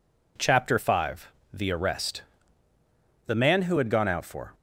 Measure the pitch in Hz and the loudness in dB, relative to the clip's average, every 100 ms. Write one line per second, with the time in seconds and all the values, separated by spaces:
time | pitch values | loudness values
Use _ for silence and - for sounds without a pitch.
0 | _ _ _ - - 127 - 117 - 95 | _ _ _ -4 4 4 4 0 2 0
1 | 76 - - _ _ 95 98 85 90 - | 0 -8 -18 _ _ -6 -2 0 -2 -2
2 | - - - _ _ _ _ _ _ _ | -8 -10 -18 _ _ _ _ _ _ _
3 | _ _ - 110 135 190 180 165 117 110 | _ _ -4 2 4 2 2 0 2 0
4 | 104 85 - 73 60 - | 0 -2 -6 -12 -14 -16